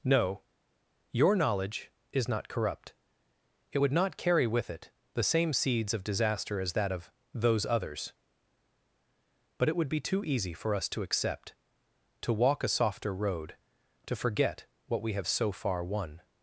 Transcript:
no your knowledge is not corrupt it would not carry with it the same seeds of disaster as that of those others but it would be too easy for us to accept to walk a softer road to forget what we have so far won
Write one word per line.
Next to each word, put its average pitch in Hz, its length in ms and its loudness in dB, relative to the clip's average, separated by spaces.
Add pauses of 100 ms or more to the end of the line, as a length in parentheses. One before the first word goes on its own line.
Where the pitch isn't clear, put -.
no 110 380 2 (680)
your 156 240 4
knowledge 107 560 0 (200)
is 123 160 0
not 110 220 -2
corrupt - 460 -4 (760)
it 143 80 0
would 139 160 4
not 175 240 2
carry 170 300 4
with 113 240 0
it - 220 -10 (220)
the 113 100 0
same 165 280 2
seeds 117 420 0
of 101 100 -4
disaster 104 560 0
as 92 140 -4
that 101 180 0
of 87 180 -6 (240)
those 113 320 2
others 87 480 -4 (1400)
but 127 120 2
it 165 60 -2
would 160 120 0
be 151 120 -2
too 196 240 -2
easy 110 300 -2
for 107 220 -2
us - 140 -4
to 110 120 -4
accept - 520 -4 (680)
to 117 120 0
walk 123 300 2
a - 40 0
softer 107 460 0
road 92 420 -4 (500)
to 123 100 -2
forget 113 500 -2 (220)
what 110 140 -2
we 110 120 -2
have 98 140 -2
so 107 240 0
far 90 320 -2
won 90 380 -6 (200)